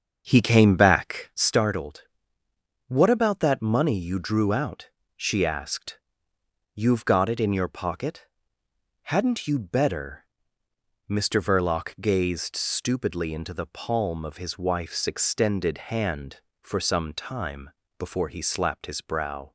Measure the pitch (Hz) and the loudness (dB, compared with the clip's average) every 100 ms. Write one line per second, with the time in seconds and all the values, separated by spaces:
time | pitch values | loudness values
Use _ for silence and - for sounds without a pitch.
0 | _ _ - 127 107 113 107 95 101 85 | _ _ 4 4 8 8 8 8 8 6
1 | - - - - - 123 107 90 73 - | 0 -14 -12 0 2 2 0 -4 -8 -14
2 | _ _ _ _ _ _ _ _ _ 127 | _ _ _ _ _ _ _ _ _ 2
3 | 190 233 220 196 151 135 110 117 160 101 | 4 4 0 2 2 2 2 2 2 0
4 | 85 92 85 107 104 110 151 - - _ | -2 -4 0 0 2 0 -4 -10 -20 _
5 | _ _ - 107 82 73 73 - - - | _ _ -4 0 0 -2 -6 -8 -8 -18
6 | _ _ _ _ _ _ _ - 117 117 | _ _ _ _ _ _ _ -2 0 0
7 | - 98 98 113 107 98 90 - 92 87 | 2 2 2 0 0 0 -2 -4 -6 -4
8 | 143 - _ _ _ _ _ _ _ _ | -8 -10 _ _ _ _ _ _ _ _
9 | - 160 247 233 - 143 95 127 139 82 | -2 0 0 -2 -2 -2 0 0 0 0
10 | 69 71 _ _ _ _ _ _ _ _ | -8 -14 _ _ _ _ _ _ _ _
11 | - 104 - 110 95 95 87 82 - - | -4 -2 2 0 2 2 2 -2 -6 -4
12 | 101 95 90 85 - - - - - 127 | 0 2 0 -2 -6 -4 -2 -2 -2 -2
13 | 101 87 82 78 80 85 82 - - 117 | -2 -4 -4 -6 -8 -8 -8 -10 -4 -2
14 | 98 82 78 - 87 - 90 87 82 - | -2 -4 -8 -8 -10 -4 -2 -2 -4 -4
15 | - - - - 107 101 85 76 - 113 | -4 -2 -2 0 0 0 -2 -4 -8 -4
16 | 101 73 69 - _ _ - 95 - 87 | -2 -4 -10 -16 _ _ -6 -2 0 -2
17 | 80 76 - 127 82 71 69 _ _ _ | -4 -10 -10 -6 -6 -8 -16 _ _ _
18 | 90 92 80 87 - - 85 - - 78 | -6 -4 -4 -4 -4 -2 -2 -4 -8 -10
19 | - 80 73 71 69 | -6 -4 -4 -8 -12